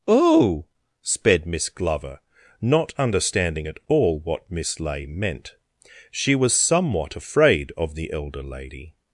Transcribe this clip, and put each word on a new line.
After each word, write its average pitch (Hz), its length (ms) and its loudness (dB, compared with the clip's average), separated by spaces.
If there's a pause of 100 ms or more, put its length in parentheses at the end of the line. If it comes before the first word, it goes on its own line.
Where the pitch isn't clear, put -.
"Oh!" 208 580 6 (380)
sped 90 420 0
Miss 85 240 -4
Glover, 73 520 -6 (380)
not 151 380 0
understanding 90 680 -2
at 78 220 -10
all 101 320 2
what 80 300 -6
Miss 82 300 -6
Ley 73 260 -6
meant. 80 500 -8 (540)
She - 240 0
was 127 200 2
somewhat 143 640 0
afraid 117 600 2
of 78 200 -4
the 82 160 -6
elder 73 300 -6
lady. 67 520 -14 (200)